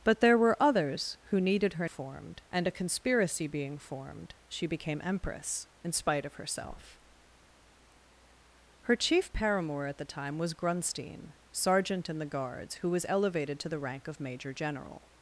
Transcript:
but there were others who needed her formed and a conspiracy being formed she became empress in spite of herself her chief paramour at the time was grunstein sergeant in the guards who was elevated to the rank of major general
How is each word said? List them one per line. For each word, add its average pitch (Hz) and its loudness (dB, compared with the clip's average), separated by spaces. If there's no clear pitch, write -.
but 220 6
there 240 10
were 226 6
others 165 2
who 202 4
needed 190 2
her 165 -2
formed 147 -10
and 180 2
a 175 0
conspiracy 185 0
being 143 -4
formed 143 -10
she - -4
became 156 -2
empress - -2
in 170 -2
spite 147 0
of 143 -10
herself - -10
her 240 4
chief - 2
paramour 170 0
at 143 -6
the 151 -8
time 143 -6
was 165 0
grunstein 175 -4
sergeant 185 2
in 156 -4
the 151 -2
guards 135 -6
who 175 -2
was 175 2
elevated 170 0
to - -8
the 156 -4
rank 135 -6
of 156 -10
major 131 -8
general - -6